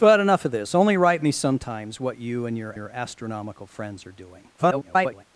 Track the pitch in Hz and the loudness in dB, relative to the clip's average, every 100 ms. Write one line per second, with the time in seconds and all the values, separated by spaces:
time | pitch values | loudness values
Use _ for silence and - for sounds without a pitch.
0 | 214 214 202 190 147 117 104 180 208 190 | 8 6 4 2 0 -4 0 4 4 4
1 | 175 175 151 139 139 135 127 110 107 110 | 4 4 0 0 0 -2 -4 -10 -10 -6
2 | 127 120 117 120 120 113 110 107 104 120 | -6 -6 -6 -4 -4 -6 -8 -12 -12 -10
3 | 120 - 113 110 104 101 98 - 104 101 | -12 -10 -10 -8 -10 -14 -16 -12 -12 -12
4 | 92 95 90 90 - _ 170 - - 185 | -18 -20 -20 -20 -20 _ 2 2 0 0
5 | 180 110 - | 0 -4 -20